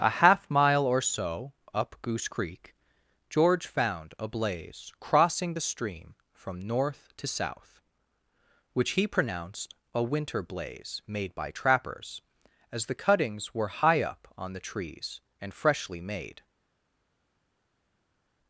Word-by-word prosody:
A 110 0 +4
half 195 +3 +8
mile 145 0 +6
or 130 -1 +3
so 125 +1 -1 0.2
up 110 +3 -1
Goose 115 -1 -2
Creek - - -7 0.6
George 170 +2 +4
found 85 -9 -2
a 110 - -5
blaze 110 -7 -5
crossing 170 +1 +4
the 165 - -5
stream 110 - -4 0.2
from 95 0 -10
north 135 +6 -2
to - - -7
south, - - -5 0.9
which 125 - +1
he 190 - +3
pronounced 90 - -2 0.2
a 120 - +1
winter 150 +5 -1
blaze - - -8
made 100 -3 -5
by - - -6
trappers, 130 -1 +1 0.5
as 115 -1 -2
the 130 - -4
cuttings 120 - +2
were 110 -5 -4
high - - +7
up - - -7
on 95 0 -8
the 95 - -9
trees - - -7 0.2
and 100 0 -9
freshly 95 - +1
made. 100 -2 -8
115 Hz, 130 wpm, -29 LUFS, 100-145 Hz, 0.9 s, half